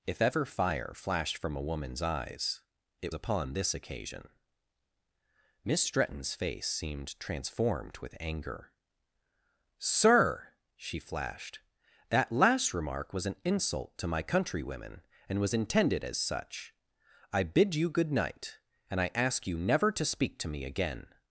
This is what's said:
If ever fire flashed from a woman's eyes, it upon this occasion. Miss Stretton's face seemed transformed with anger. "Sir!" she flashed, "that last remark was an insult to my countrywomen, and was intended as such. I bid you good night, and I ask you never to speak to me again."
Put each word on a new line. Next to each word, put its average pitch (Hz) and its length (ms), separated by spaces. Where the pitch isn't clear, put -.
If 90 140
ever 131 240
fire 82 500
flashed 85 420
from 76 180
a 69 60
woman's 73 400
eyes, 76 600
it 80 140
upon 80 400
this 95 200
occasion. - 560
Miss - 180
Stretton's - 540
face 65 320
seemed 71 540
transformed 73 760
with - 200
anger. 78 540
"Sir!" 208 760
she - 240
flashed, - 600
"that 120 240
last 226 420
remark 73 380
was 95 140
an 98 180
insult 90 540
to 87 100
my 80 140
countrywomen, 67 800
and 101 120
was 101 140
intended 113 480
as 62 160
such. - 560
I 98 120
bid 170 300
you 160 140
good 160 220
night, - 480
and 95 100
I 90 140
ask 123 320
you 87 100
never 135 360
to 156 120
speak - 360
to - 80
me 73 160
again." 67 500